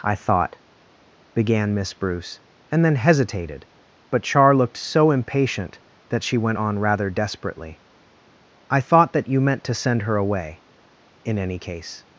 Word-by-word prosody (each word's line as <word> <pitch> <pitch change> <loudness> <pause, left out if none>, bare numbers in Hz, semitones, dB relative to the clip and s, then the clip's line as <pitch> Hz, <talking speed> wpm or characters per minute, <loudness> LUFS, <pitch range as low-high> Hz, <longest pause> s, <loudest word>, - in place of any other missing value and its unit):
"I - - 0
thought," - - -1 0.8
began 110 -2 +1
Miss 95 -4 -4
Bruce, 90 -3 -6 0.3
and 160 +2 +3
then 160 -2 +4
hesitated, 120 - +1 0.4
but - - -1
Char 140 0 +6
looked 125 -2 +1
so 155 -1 +3
impatient 130 - -2 0.3
that - - -2
she 125 - 0
went 115 -1 -1
on 105 -1 -2
rather 105 -1 0
desperately 80 -6 -7 0.9
"I 140 +1 +3
thought 165 +5 +5
that 150 -5 -1
you 135 0 +1
meant 135 0 +1
to 125 - -3
send 120 -1 -1
her 110 0 -1
away 100 -6 -3 0.6
in 110 -2 -3
any 90 -2 -5
case?" 85 -1 -12
110 Hz, 155 wpm, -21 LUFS, 100-135 Hz, 0.9 s, Char